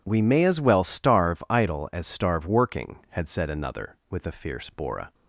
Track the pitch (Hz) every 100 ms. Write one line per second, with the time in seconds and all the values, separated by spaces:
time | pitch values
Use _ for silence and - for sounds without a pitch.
0 | 98 110 110 143 180 165 135 95 92 -
1 | 139 107 87 85 - 120 101 76 73 87
2 | - - 95 82 80 113 123 - - -
3 | _ - 80 - 78 76 67 57 50 _
4 | _ 92 82 - 80 62 - - 69 50
5 | 50 _